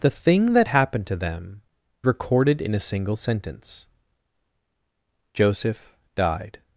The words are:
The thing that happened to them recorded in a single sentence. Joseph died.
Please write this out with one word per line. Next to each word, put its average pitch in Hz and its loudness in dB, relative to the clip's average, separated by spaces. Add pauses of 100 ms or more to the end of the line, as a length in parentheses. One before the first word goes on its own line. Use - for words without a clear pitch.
The 143 2
thing 202 2
that 233 4
happened 127 0
to 95 -4
them 87 -8 (460)
recorded 131 2
in 104 -2
a 101 0
single 101 -4
sentence. - -8 (1500)
Joseph 104 0 (180)
died. 80 -2 (160)